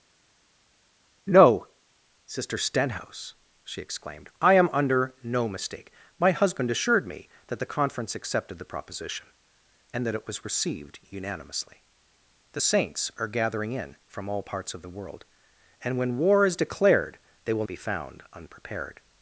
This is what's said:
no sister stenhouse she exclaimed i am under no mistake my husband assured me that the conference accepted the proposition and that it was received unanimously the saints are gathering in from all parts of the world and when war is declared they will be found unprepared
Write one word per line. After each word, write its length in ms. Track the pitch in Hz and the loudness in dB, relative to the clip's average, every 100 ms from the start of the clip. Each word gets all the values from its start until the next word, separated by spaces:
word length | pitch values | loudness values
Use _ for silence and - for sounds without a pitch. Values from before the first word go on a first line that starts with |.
| _ _ _ _ _ _ _ _ _ _ _ _ - | _ _ _ _ _ _ _ _ _ _ _ _ 6
no 420 | 175 151 101 - _ _ _ _ _ - | 10 10 8 -2 _ _ _ _ _ -10
sister 320 | - - 110 | -8 -6 -4
stenhouse 760 | - 135 135 95 - - - - _ _ | 0 0 0 -4 -10 -16 -16 -18 _ _
she 180 | - - | -14 -12
exclaimed 500 | - - - 76 76 _ | -10 -10 -10 -14 -18 _
i 140 | 175 | 6
am 140 | 190 175 | 6 6
under 420 | 139 139 127 131 - | 2 2 2 0 -6
no 260 | 117 123 113 | -4 -2 -2
mistake 440 | 92 - - - _ - _ | -4 -8 -12 -16 _ -20 _
my 140 | 180 | 2
husband 360 | - 196 - 123 | 4 0 2 -2
assured 380 | 120 - 226 113 | 0 2 2 0
me 220 | 73 - - _ | -12 -14 -20 _
that 140 | 117 | -6
the 140 | - | -4
conference 420 | - 135 - 113 101 | 0 -2 -2 -8 -8
accepted 420 | - 117 - 87 | -4 -4 -4 -14
the 60 | |
proposition 640 | 82 78 - 87 82 - - _ _ _ _ _ _ | -8 -10 -10 -12 -10 -10 -14 _ _ _ _ _ _
and 100 | 120 | -4
that 120 | 117 110 | -2 -4
it 100 | - | -6
was 180 | 107 | -10
received 540 | 104 - - 95 71 - | -6 -4 -4 -6 -10 -20
unanimously 800 | _ 98 95 87 73 - - - _ _ _ _ _ _ _ | _ -10 -8 -8 -8 -10 -10 -18 _ _ _ _ _ _ _
the 60 | 143 | -4
saints 520 | - 208 95 - - - | 0 0 0 -6 -8 -6
are 80 | 110 | -6
gathering 460 | 113 113 107 107 | -2 -2 -2 -4
in 240 | 127 76 73 _ | -6 -8 -14 _
from 220 | - 98 | -10 -6
all 120 | 101 | -6
parts 320 | - 98 90 | -6 -8 -8
of 80 | 90 | -12
the 80 | 90 | -12
world 380 | 92 90 73 - _ _ _ _ _ | -12 -12 -14 -20 _ _ _ _ _
and 160 | 123 127 | -4 -2
when 180 | 123 123 | -2 0
war 300 | 175 202 196 | 4 6 4
is 100 | 175 | 2
declared 600 | 165 - 196 123 71 - _ _ | -4 4 4 4 2 -12 _ _
they 80 | - | -4
will 160 | 110 | -2
be 120 | 107 87 | -2 -6
found 440 | - 92 69 69 - | -6 -6 -8 -14 -20
unprepared 680 | 85 82 - - 98 71 - _ _ | -18 -18 -18 -10 -10 -10 -14 _ _